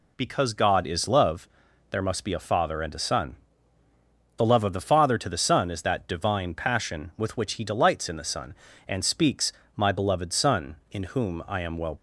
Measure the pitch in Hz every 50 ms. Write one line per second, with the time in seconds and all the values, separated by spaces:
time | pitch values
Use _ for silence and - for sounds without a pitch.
0 | _ _ _ - 127 - - - 139 120 107 - 113 104 98 92 90 - 87 85
1 | - 95 120 147 120 82 80 90 - _ _ _ _ _ _ _ _ _ - 101
2 | 95 95 92 - - 104 87 78 - - 107 90 82 78 78 78 80 78 73 78
3 | - - 131 113 82 65 64 - _ _ _ _ _ _ _ _ _ _ _ _
4 | _ _ _ _ _ _ _ - 117 113 120 120 107 98 87 92 - - 151 156
5 | 151 131 120 107 - 101 87 85 - - 170 147 98 87 85 80 - 95 87 -
6 | - - 95 82 - 107 104 98 90 87 82 - - - 123 110 - - 90 78
7 | 73 - - - 110 110 - - 107 - - - 113 104 107 110 151 185 160 -
8 | - - 85 78 73 - - 80 64 65 - _ - - - - _ - 98 95
9 | 92 - - - 170 139 - - - - - - _ _ _ - 104 101 95 101
10 | 98 98 95 87 90 87 - - - 143 123 92 73 69 80 - _ _ - 101
11 | 95 - - 135 117 95 85 82 - - 101 92 87 82 82 82 82 80 73 -